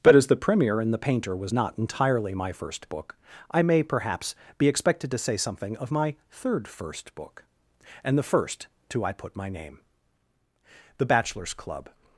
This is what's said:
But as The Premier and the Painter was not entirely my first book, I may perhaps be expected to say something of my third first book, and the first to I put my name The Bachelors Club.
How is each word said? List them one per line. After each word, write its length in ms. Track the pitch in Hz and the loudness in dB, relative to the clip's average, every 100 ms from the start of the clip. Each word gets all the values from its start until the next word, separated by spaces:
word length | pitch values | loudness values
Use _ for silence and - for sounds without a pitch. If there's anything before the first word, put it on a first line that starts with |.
But 120 | 151 | 10
as 120 | 139 135 | 8 8
The 80 | |
Premier 440 | - - 208 120 107 | 2 4 2 2 2
and 140 | 113 | 0
the 40 | 110 | 0
Painter 380 | 143 123 101 | 0 -2 -2
was 180 | 92 98 | -6 -2
not 260 | 117 107 - | -2 -2 -2
entirely 560 | 113 - 135 123 101 | -6 0 0 2 -2
my 180 | 95 92 | -6 -6
first 380 | 90 82 - - | -8 -10 -12 -10
book, 280 | 78 - - _ - - | -12 -12 -20 _ -20 -2
I 120 | 165 | 0
may 200 | 170 160 | 4 2
perhaps 520 | 151 127 - - - - - _ | 2 -2 -2 -6 -8 -12 -20 _
be 120 | 143 | 2
expected 420 | 143 175 165 139 | 4 0 0 -4
to 80 | 127 | -4
say 180 | - 104 | -2 -2
something 400 | - 95 101 110 | -4 -6 -8 -8
of 140 | 123 | -4
my 240 | 151 151 143 _ | -2 -2 -6 _
third 380 | - 254 196 101 | -10 -4 -4 -6
first 460 | - 82 76 - | -14 -12 -12 -16
book, 300 | - 76 - _ _ _ _ - - | -16 -16 -18 _ _ _ _ -20 -8
and 120 | 131 139 | 0 0
the 60 | |
first 460 | 139 160 82 - - _ _ | 2 0 0 -10 -16 _ _
to 120 | 123 | -4
I 100 | 92 | -4
put 220 | - 87 | -6 -12
my 140 | 101 98 | -10 -10
name 320 | 87 76 - _ _ _ _ _ _ _ _ _ - - - | -10 -14 -18 _ _ _ _ _ _ _ _ _ -20 -20 -6
The 60 | |
Bachelors 480 | 127 120 - 104 87 | 2 2 2 -8 -12
Club. 360 | - - 71 67 _ _ | -12 -12 -12 -14 _ _